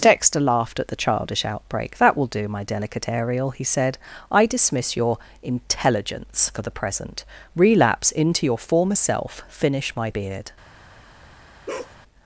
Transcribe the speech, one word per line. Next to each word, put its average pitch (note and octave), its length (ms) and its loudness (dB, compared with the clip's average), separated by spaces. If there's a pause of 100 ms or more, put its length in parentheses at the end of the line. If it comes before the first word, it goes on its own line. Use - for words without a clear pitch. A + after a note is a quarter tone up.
Dexter - 380 4
laughed A#2+ 400 0
at - 80 -4
the A#2 80 -8
childish - 500 -2
outbreak. A2 540 -8
"That A#3+ 180 6
will C#3+ 80 0
do, G#2 220 -4
my G2+ 160 -6
delicate G#2 440 -6
Ariel," B2 440 -2
he - 120 -10
said. C3 360 -2 (320)
"I G#3+ 160 6
dismiss - 500 -2
your A#2 220 0 (240)
Intelligence - 1120 -2
for A2 80 -6
the G#2+ 100 -8
present. - 500 -6 (320)
Relapse E3+ 540 6
into D#3+ 380 0
your A#2 100 0
former F#3 380 0
self. - 560 -4
Finish C#3 480 -2
my A2+ 140 -4
beard." G2 420 -8 (1800)